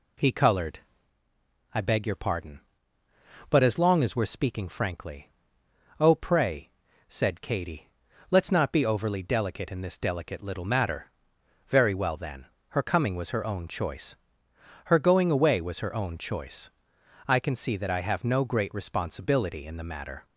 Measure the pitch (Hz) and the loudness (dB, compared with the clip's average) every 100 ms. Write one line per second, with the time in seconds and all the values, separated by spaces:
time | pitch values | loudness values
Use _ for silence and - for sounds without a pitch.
0 | _ - 139 - 131 95 80 - _ _ | _ 0 0 4 4 4 -2 -8 _ _
1 | _ _ _ _ _ _ _ 117 95 110 | _ _ _ _ _ _ _ -4 0 0
2 | 110 95 107 85 80 69 _ _ _ _ | 0 -2 0 -2 -4 -16 _ _ _ _
3 | _ _ _ - - 147 127 - 175 175 | _ _ _ -20 2 4 4 4 4 4
4 | 120 123 107 - 127 - 92 - 104 87 | 4 0 -2 0 -2 -2 -8 -2 -4 -4
5 | 85 73 - _ _ _ _ _ _ _ | -10 -12 -18 _ _ _ _ _ _ _
6 | 156 160 - 170 107 73 - _ _ _ | 4 4 2 2 2 -2 -12 _ _ _
7 | _ - 110 87 - 107 85 78 _ _ | _ -2 -2 -2 -4 -4 -4 -10 _ _
8 | _ _ - 185 - 180 139 160 113 107 | _ _ 2 2 4 2 4 2 2 0
9 | 107 98 90 117 98 - 95 92 92 - | -2 -4 0 0 0 -6 -8 -6 -8 -4
10 | 98 87 - 87 98 95 90 127 101 73 | -2 -4 -6 -8 -6 -6 -2 0 0 -4
11 | - _ _ _ _ _ _ 135 113 95 | -10 _ _ _ _ _ _ 4 4 2
12 | 90 78 80 67 65 _ _ 147 - 175 | -2 -4 -8 -12 -18 _ _ -4 0 0
13 | 123 90 85 117 104 95 82 - 87 65 | 0 -2 -4 -4 -4 -6 -6 -6 -6 -4
14 | - - _ _ _ _ - - - 165 | -8 -8 _ _ _ _ -20 -20 2 4
15 | 175 185 180 139 151 104 85 85 101 113 | 6 4 4 4 4 2 -2 -6 -4 -4
16 | 95 82 - 95 67 - - _ _ _ | -4 -6 -6 -6 -6 -8 -10 _ _ _
17 | _ - - 127 - 127 - 98 95 90 | _ -16 0 0 0 -4 -2 -2 -2 -2
18 | 90 95 120 131 131 117 101 104 - 104 | -2 -2 0 0 0 0 -2 -6 -4 -4
19 | 85 - 95 139 95 80 71 82 82 76 | -4 -6 -2 0 0 -6 -10 -8 -8 -8
20 | 69 67 _ | -10 -14 _